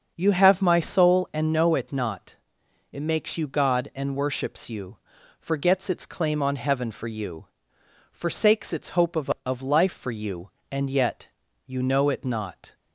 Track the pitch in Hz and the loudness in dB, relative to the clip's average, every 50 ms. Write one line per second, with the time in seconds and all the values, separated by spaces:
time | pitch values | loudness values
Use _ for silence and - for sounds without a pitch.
0 | _ _ _ - 175 202 190 180 196 190 196 - 196 180 170 175 165 - - 190 | _ _ _ 0 0 2 4 6 6 6 6 6 2 2 2 2 0 0 4 4
1 | 180 175 180 185 180 - - 156 156 156 160 156 165 170 165 139 123 _ 135 135 | 6 6 6 4 2 -2 -4 -2 -2 0 2 2 2 2 2 0 -2 _ -4 -2
2 | 127 113 101 92 _ - - _ _ _ _ _ _ _ _ _ _ _ - 151 | -2 -2 -2 -4 _ -20 -20 _ _ _ _ _ _ _ _ _ _ _ -10 -6
3 | 147 156 160 160 160 - - 170 156 135 - 151 143 135 127 127 123 - _ 135 | -4 -2 -2 -2 -4 -6 -4 -4 -4 -2 0 0 2 2 2 0 -2 -4 _ -6
4 | 139 139 139 135 143 147 - - - 117 _ - - - 113 104 95 92 - _ | -4 -4 -2 -2 -2 -2 -2 -4 -6 -6 _ -10 -10 -8 -6 -6 -6 -8 -12 _
5 | _ _ _ _ - - _ _ _ - 160 147 143 175 190 - - - 180 - | _ _ _ _ -20 -20 _ _ _ -4 -4 0 2 2 2 2 0 -4 -4 -4
6 | - _ - - 165 151 151 151 143 139 143 131 117 143 139 123 123 117 107 - | -6 _ -6 -2 -2 0 0 0 0 -2 -2 -2 0 0 0 0 0 -6 -6 -6
7 | - 117 110 107 107 92 82 80 - _ _ _ _ _ _ _ _ _ _ _ | -8 -8 -6 -4 -6 -6 -6 -10 -12 _ _ _ _ _ _ _ _ _ _ _
8 | _ _ _ _ - 170 - - - 208 220 208 - - 175 151 - - - 175 | _ _ _ _ -6 -6 -4 2 2 2 2 2 -2 -8 -6 -6 -6 -2 0 0
9 | 175 170 - 160 139 143 - _ _ 131 131 123 135 135 143 156 180 190 - - | 0 2 0 -6 -2 -2 -4 _ _ -6 -6 -4 -2 0 2 2 2 2 -2 -6
10 | - 131 117 107 107 104 92 85 87 - _ _ _ _ - 139 139 135 135 135 | -8 -6 -6 -4 -4 -6 -6 -6 -10 -14 _ _ _ _ -4 -4 -4 0 2 2
11 | 127 117 - _ - _ _ _ _ _ _ _ _ - 127 127 127 127 135 139 | 2 0 0 _ -20 _ _ _ _ _ _ _ _ -8 -6 -2 -2 0 2 2
12 | 143 143 135 - - 127 120 110 101 90 - _ - - _ _ _ _ | 2 0 -2 -2 -4 -4 -4 -4 -4 -6 -10 _ -20 -20 _ _ _ _